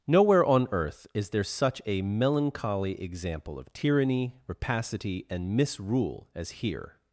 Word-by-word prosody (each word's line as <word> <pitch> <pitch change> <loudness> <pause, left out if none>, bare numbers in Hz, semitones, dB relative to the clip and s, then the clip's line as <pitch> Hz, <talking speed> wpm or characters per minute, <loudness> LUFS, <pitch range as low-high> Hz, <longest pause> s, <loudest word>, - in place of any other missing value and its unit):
Nowhere 185 +3 +8
on 130 -4 +5
earth 80 -3 -3
is 105 -4 -3
there 105 -2 +1
such 130 +6 -1
a 100 -2 -1
melancholy 110 -4 0
example 85 -5 -7
of 65 - -17
tyranny, 130 -3 +1
rapacity, 110 -6 -4
and 90 +4 -4
misrule 125 -5 -1
as - - -8
here. - - -7
110 Hz, 135 wpm, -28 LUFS, 95-135 Hz, -, Nowhere